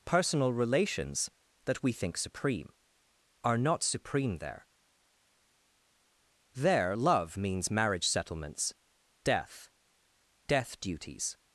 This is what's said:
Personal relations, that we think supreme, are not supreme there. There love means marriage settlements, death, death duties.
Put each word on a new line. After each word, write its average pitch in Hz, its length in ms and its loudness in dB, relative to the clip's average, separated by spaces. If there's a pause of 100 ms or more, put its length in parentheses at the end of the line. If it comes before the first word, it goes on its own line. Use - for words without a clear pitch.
Personal 156 460 4
relations, 120 760 0 (360)
that - 180 -2
we 131 80 4
think 90 260 -2
supreme, - 520 -4 (760)
are 120 140 2
not 147 260 2
supreme 117 540 0
there. - 300 -10 (1900)
There 123 440 2
love 113 420 2
means 95 340 -2
marriage 104 360 0
settlements, - 680 -4 (500)
death, - 460 -2 (760)
death 135 340 0
duties. - 560 -6 (180)